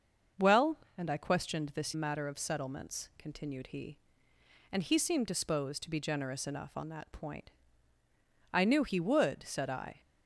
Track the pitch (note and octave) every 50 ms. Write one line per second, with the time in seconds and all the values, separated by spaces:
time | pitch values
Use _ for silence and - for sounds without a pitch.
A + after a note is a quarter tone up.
0 | _ _ _ _ _ _ _ - F#3+ F#3+ G3+ A#3 C#4 D#4+ D#4 - - _ _ -
1 | F3 D#3 D3 D3+ - - F3+ F3 - - - D#3 D3+ C#3+ - D3+ D3+ - - D#3
2 | D#3+ D3 D3 D3+ D3 C#3+ D#3 - - - D#3+ C#3+ C#3 C3 C3+ - - - - -
3 | - - _ - - D3+ C#3+ - D#3 D3 C3+ C3 C3 - - C#3 - - D3 _
4 | _ _ _ _ _ _ _ _ _ _ - - _ _ - G3 E3 - D#4 D#4+
5 | - - F4 D4 A#3 - F3 - - - D#3+ D3 C#3 C3+ D3 - - E3+ D#3 D#3
6 | C#3+ - D3+ C#3+ C3+ C3 C3 C#3 - C#3+ C#3+ C3+ C#3 C#3+ - C#3+ D3 D#3 D#3+ D#3
7 | - _ - - - D3 D3 - - - _ _ _ _ _ _ _ _ _ _
8 | _ _ _ _ _ _ _ _ _ _ - F3 F#3 G#3+ C#4 D#4 B3+ - G3 F3+
9 | D#3+ G3 C#4 D#4 A3+ C#3+ B2+ - - - - - C#3 C3 C3 - - - - -
10 | _ _ _ _ _